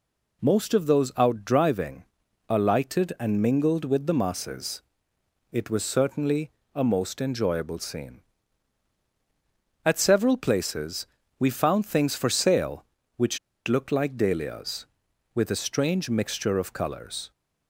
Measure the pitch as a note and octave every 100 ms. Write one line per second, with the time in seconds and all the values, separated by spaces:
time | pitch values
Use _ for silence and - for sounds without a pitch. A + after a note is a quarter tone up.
0 | _ _ _ _ B2+ G#3 - A3 D3+ C#3+
1 | C3 - B2 A2+ G2+ C3 E3 G#2 D2+ C2+
2 | - _ _ _ _ A2 G#2 A2+ C3+ -
3 | F3+ - A#2 G#2 A2 C#3 D#3 E3 D3 C#3
4 | D3 D#3+ F#2 F2 - C2 - - _ _
5 | _ _ _ _ _ A#2+ A2 A2 - -
6 | C#3 - D3 D3 D#3 _ _ C#3+ B2+ F#2+
7 | F#2+ - C3+ A#2 G#2 E2 D#2 E2 - D#2+
8 | C2+ B1 _ _ _ _ _ _ _ _
9 | _ _ _ _ _ _ _ _ D#3+ D#3+
10 | - G3 A#3+ B3+ - G2+ - E2 D2+ F2
11 | - _ _ _ C3 - D3+ G3+ G#3 D#3
12 | C#3+ - B2+ - F#3 D#3+ C#2+ D2 _ _
13 | _ - A#2+ - _ _ - B2 - C#3
14 | C#3+ B2+ G2+ E2+ C#2+ A#1 - - - _
15 | _ _ _ A#2+ G#2+ G2+ - - C#3+ F#3
16 | D3+ A2 G#2 - A2 G2 F2+ - D#2 C2+
17 | A#1+ - - _ _ _